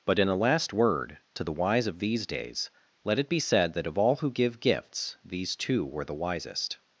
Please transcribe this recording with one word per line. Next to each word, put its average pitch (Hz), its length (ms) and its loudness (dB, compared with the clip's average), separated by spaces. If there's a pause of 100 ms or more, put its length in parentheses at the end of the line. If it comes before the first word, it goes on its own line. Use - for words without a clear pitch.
But 95 140 4
in 98 80 6
a 95 80 4
last 123 380 2
word 90 460 2 (160)
to - 80 -6
the 80 100 -2
wise 101 340 0
of 85 120 -6
these 107 260 -2
days - 440 -8 (340)
let 107 160 2
it 143 100 -4
be 175 100 0
said 90 340 4
that 82 140 -2
of 80 100 -4
all 117 200 4
who 147 120 -2
give 120 300 0
gifts - 680 -2
these 90 300 -6
two 120 280 0
were 71 220 -4
the 76 80 -8
wisest. 80 640 -6 (240)